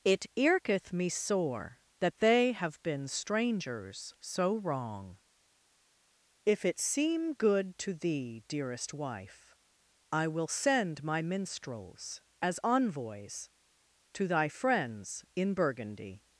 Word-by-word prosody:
It 195 +3 +4
irketh 255 - +4
me 180 0 0
sore 155 - -1 0.2
that 180 -2 +1
they 240 +3 +7
have 170 -7 -5
been 145 -5 -3
strangers 170 - -2
so 185 +3 0
wrong. 115 - -5 1.3
If 210 -1 +4
it 180 -2 +1
seem 320 +2 +2
good 200 -6 +3
to 200 -2 -3
thee, 135 -10 -4
dearest 135 -2 -4
wife, 120 -11 -9 0.5
I 155 +1 +2
will 160 0 -2
send 195 - +2
my 160 +1 0
minstrels 160 - -6 0.2
as 175 0 0
envoys 145 - 0 0.6
to 195 -2 -1
thy 155 -4 +3
friends 120 - -1
in 190 +2 +1
Burgundy." 110 - -3
170 Hz, 115 wpm, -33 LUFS, 125-205 Hz, 1.3 s, they